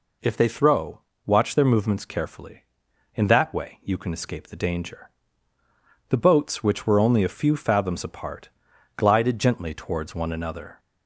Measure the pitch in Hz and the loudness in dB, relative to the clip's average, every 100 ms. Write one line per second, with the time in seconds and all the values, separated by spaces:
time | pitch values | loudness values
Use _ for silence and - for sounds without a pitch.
0 | _ _ 120 - 117 - 147 117 80 - | _ _ -6 0 0 4 4 4 -2 -14
1 | _ _ - 101 117 - 135 113 101 101 | _ _ 2 2 4 2 4 2 2 -4
2 | - - 80 - - - _ _ _ _ | -4 -6 -6 -10 -18 -20 _ _ _ _
3 | _ - 101 117 156 82 69 - - 90 | _ -2 2 2 2 -6 -8 -12 -8 -6
4 | 92 80 - 78 - - 92 87 85 - | -6 -8 -8 -12 -12 -6 -4 -4 -8 -14
5 | - _ _ _ _ _ _ _ _ _ | -20 _ _ _ _ _ _ _ _ _
6 | _ 131 180 156 - - 107 98 - 104 | _ 2 4 4 0 -2 0 0 2 4
7 | 113 117 92 - 147 151 - 104 95 90 | 4 4 0 0 -2 0 0 0 0 -6
8 | - - 73 73 - _ _ _ _ - | -10 -10 -12 -12 -18 _ _ _ _ 0
9 | 104 107 120 113 123 117 85 80 - 82 | 4 4 2 0 0 0 -6 -10 -6 -6
10 | 78 82 82 82 82 80 80 - _ _ | -6 -6 -4 -4 -6 -8 -14 -20 _ _